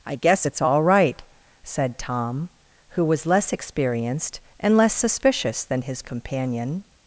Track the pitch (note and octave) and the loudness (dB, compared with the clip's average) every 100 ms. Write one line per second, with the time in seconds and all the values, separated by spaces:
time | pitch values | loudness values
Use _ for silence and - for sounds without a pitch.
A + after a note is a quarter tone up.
0 | - C#3 E3 F#3+ D3 - D3 C#3+ D#3+ G3 | -10 0 2 4 0 0 2 4 6 6
1 | D#3 - - _ _ _ - - C3 A#2+ | 4 0 -18 _ _ _ -10 -4 -4 -4
2 | - B2 A#2 C3 F3 _ _ _ _ - | -6 -4 -4 -4 -8 _ _ _ _ -2
3 | D#3+ D#3 E3 F#3+ - - - - C3 A#2 | 0 0 2 0 0 -8 -6 -2 0 0
4 | A#2 C#3 - - _ _ G#3 A3 A3 - | -2 -4 -6 -12 _ _ 2 4 4 2
5 | A3+ - C4+ C4 A#2+ A2+ - B2+ B2+ B2+ | -2 2 0 0 -4 -4 -4 -4 -4 -8
6 | - A#2+ - C3+ B2+ A#2+ A#2+ F3 - _ | -8 -10 -6 -4 -4 -4 -4 -6 -10 _